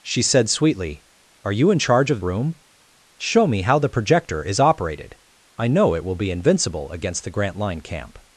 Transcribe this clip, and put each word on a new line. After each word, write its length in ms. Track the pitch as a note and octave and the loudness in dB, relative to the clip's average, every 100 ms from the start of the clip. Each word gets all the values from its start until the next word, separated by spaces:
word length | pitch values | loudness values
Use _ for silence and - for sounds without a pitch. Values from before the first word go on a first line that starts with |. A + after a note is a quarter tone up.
She 200 | - B2+ | -4 -2
said 280 | - C3+ A2 | 2 2 2
sweetly, 540 | - D#3 G#2+ E2+ D2 _ _ _ _ | 2 0 0 -6 -10 _ _ _ _
"Are 80 | G2+ | -4
you 200 | G#2 E3+ | 2 2
in 80 | F3 | 2
charge 320 | - B2 C#3 | 2 2 2
of 100 | A#2+ | -2
room? 340 | F2+ F#2+ D3 E3 _ _ _ _ _ _ | -2 -2 -4 -6 _ _ _ _ _ _
Show 260 | - A3+ G3+ | 0 2 4
me 160 | G#2 | 2
how 160 | F#2+ D3 | 2 2
the 100 | C#3+ | 2
projector 560 | B2+ G#2+ E3 - D#2 | -2 2 2 2 -6
is 160 | D#2 G2+ | -4 2
operated. 560 | C#3+ D#3+ E2+ D2 - - _ _ _ - | 2 2 -4 -6 -14 -20 _ _ _ -4
I 100 | A#2 | 0
know 260 | D#3+ F3+ | 4 2
it 100 | E2 | 2
will 120 | F2 F#2 | -4 -4
be 140 | G2+ | -4
invincible 600 | F2+ A#2+ F#3+ - E2 C#2+ | 0 2 2 0 -6 -10
against 320 | E2+ F2+ F2 | -8 -8 -8
the 60 | - | -8
Grantline 500 | F#2+ G2+ E2+ G#2 E2 | -4 -4 -4 -6 -6
camp." 380 | - D#2+ - - _ | -10 -12 -12 -20 _